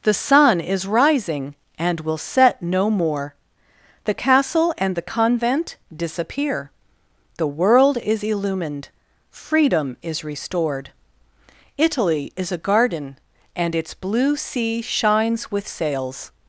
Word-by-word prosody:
The 215 -1 +3
sun 280 -7 +6
is 190 +3 -3
rising, 205 - +2 0.2
and 170 0 -1
will 160 0 -3
set 260 +10 +4
no 185 +3 0
more: 150 -8 -1 0.7
the 210 - +1
castle 275 +7 +3
and 190 -1 -1
the 170 - -3
convent 240 - 0 0.2
disappear: 170 - -4 0.6
the 160 - -1
world 240 - +4
is 220 -2 -2
illumined: 190 -9 -3 0.4
freedom 265 - 0
is 160 -2 -5
restored. 150 -2 -4 0.8
Italy 230 - +1
is 185 -2 -3
a 175 -3 -5
garden, 170 - +1 0.4
and 170 -1 -2
its 160 -1 -4
blue 245 +10 0
sea 230 -4 -3
shines 225 0 0
with 200 0 -3
sails. 135 -4 -5
195 Hz, 120 wpm, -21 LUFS, 160-240 Hz, 0.8 s, sun